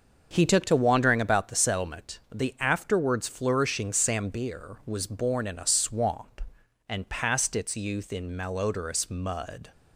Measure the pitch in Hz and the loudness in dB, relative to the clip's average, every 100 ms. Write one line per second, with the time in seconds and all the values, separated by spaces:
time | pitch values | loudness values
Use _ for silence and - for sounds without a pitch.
0 | _ _ _ - 165 190 - 147 120 127 | _ _ _ 2 6 4 4 4 6 6
1 | 127 117 107 107 - - - 92 90 78 | 6 4 4 2 2 0 2 0 -2 -8
2 | - - _ 107 131 - 135 165 - 196 | -14 -18 _ -6 -4 -2 0 0 2 2
3 | 139 123 - - 127 131 139 - 101 - | 2 0 -2 -2 0 2 2 -2 -2 0
4 | - 110 101 113 123 85 - - - 101 | 2 0 -2 -4 -6 -8 -14 -14 -6 -6
5 | 98 101 123 127 107 87 87 - - 107 | -4 -2 0 0 -2 -4 0 0 0 0
6 | 113 - - - - - _ _ - 101 | 0 0 -12 -10 -10 -10 _ _ -8 -8
7 | 92 - 117 131 - 110 - 113 101 101 | -6 -4 0 0 0 -2 -4 -6 -4 -4
8 | - 95 90 90 92 92 104 98 82 82 | -4 -8 -6 -6 -4 -2 0 -2 -2 -4
9 | - 90 92 87 - - 113 - _ | -4 -4 -4 -4 -8 -12 -16 -20 _